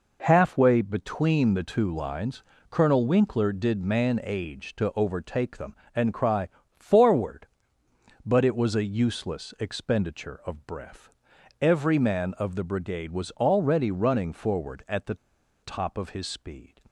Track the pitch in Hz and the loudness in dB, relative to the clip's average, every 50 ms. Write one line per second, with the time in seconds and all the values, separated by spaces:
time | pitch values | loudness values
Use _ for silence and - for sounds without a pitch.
0 | _ _ _ _ - - 160 180 185 - - - 127 127 123 120 104 98 104 101 | _ _ _ _ 2 4 6 6 6 2 2 4 6 6 6 4 2 -2 -6 -6
1 | _ - - - 151 160 160 151 135 113 98 92 87 - - 120 110 92 82 78 | _ -8 -4 -2 0 2 2 4 4 2 2 2 -2 -2 -2 -2 -2 0 -2 -4
2 | 76 69 69 78 101 127 135 - _ _ _ _ _ _ - - 165 151 143 127 | -4 -6 -6 -4 -6 -6 -8 -10 _ _ _ _ _ _ 0 2 4 4 4 2
3 | 120 120 165 208 208 - - 117 104 101 101 95 104 120 110 101 90 95 107 117 | 2 2 4 2 2 2 2 0 0 0 0 0 0 0 0 0 0 0 0 2
4 | 120 127 120 110 - 98 104 95 87 78 71 67 - - - - 110 98 - 107 | 2 2 0 -2 -2 -4 -6 -6 -6 -8 -10 -12 -16 -16 -4 -2 -2 -2 0 0
5 | 107 98 90 90 82 - - 127 123 120 - - - - - _ _ _ _ 117 | 0 0 -2 -6 -8 -4 -4 -4 -4 -4 -6 -14 -14 -14 -14 _ _ _ _ -2
6 | 120 113 107 - 131 117 110 101 95 - _ _ _ _ _ _ - - 185 214 | -2 -2 0 0 0 0 2 0 -2 -6 _ _ _ _ _ _ -2 4 6 6
7 | 240 233 190 127 95 69 - - - _ _ _ _ _ _ _ _ _ _ _ | 8 6 6 2 0 -4 -8 -16 -20 _ _ _ _ _ _ _ _ _ _ _
8 | _ _ _ _ - 110 123 127 127 127 104 117 120 113 101 110 107 101 101 110 | _ _ _ _ -2 2 2 4 4 4 2 2 0 0 2 0 -2 -2 0 0
9 | 123 117 - - - 92 80 - - - - _ 110 98 - - - - 120 107 | 0 0 0 -4 -8 -8 -8 -8 -10 -18 -8 _ -8 -8 -8 -10 -4 0 0 0
10 | 95 82 76 - - 82 69 - - - 80 73 - - 82 73 65 - - - | 0 -2 -6 -10 -14 -14 -14 -10 -10 -10 -10 -10 -12 -12 -12 -12 -12 -16 -20 -20
11 | - _ _ _ _ _ _ _ - - _ _ 143 156 175 151 135 160 160 151 | -20 _ _ _ _ _ _ _ -20 -20 _ _ 0 2 2 2 2 0 2 2
12 | 127 113 98 90 90 92 90 - 107 101 90 101 95 85 98 95 85 95 90 85 | 2 2 2 0 -2 -4 -4 -4 -6 -4 -4 -6 -4 -4 -4 -4 -4 -6 -6 -6
13 | 82 80 82 90 92 - - - - 139 185 208 165 135 151 160 135 107 92 90 | -8 -6 -6 -6 -6 -8 -4 -2 0 2 2 2 2 0 0 0 0 -2 -2 0
14 | 104 127 131 113 92 82 78 - - 113 101 90 76 69 67 - - - 104 98 | 0 0 2 0 -2 -4 -8 -4 -4 -2 -2 -2 -4 -8 -12 -14 -8 -6 -6 -6
15 | - - 107 _ _ _ _ _ _ _ _ _ _ - - - 92 85 _ 104 | -4 -6 -10 _ _ _ _ _ _ _ _ _ _ -12 -6 -6 -6 -4 _ -8
16 | 95 - - 95 92 - - - _ - 95 67 - - _ _ _ _ | -10 -8 -10 -10 -10 -10 -12 -12 _ -16 -16 -16 -18 -20 _ _ _ _